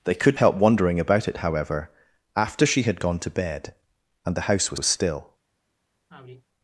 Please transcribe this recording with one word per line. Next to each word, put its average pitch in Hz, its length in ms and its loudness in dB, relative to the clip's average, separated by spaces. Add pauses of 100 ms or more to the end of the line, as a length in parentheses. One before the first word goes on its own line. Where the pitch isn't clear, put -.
They 90 120 0
could 135 240 2
help 117 180 4
wondering 95 440 4
about 98 280 2
it, - 120 -6
however, 78 520 -4 (460)
after 107 280 0
she 135 180 0
had 107 180 -2
gone 87 200 -2
to 85 100 -8
bed, 82 440 -6 (500)
and 87 100 -2
the 92 80 -4
house - 280 0
was - 100 -6
was - 100 -4
still. 80 440 -4 (1300)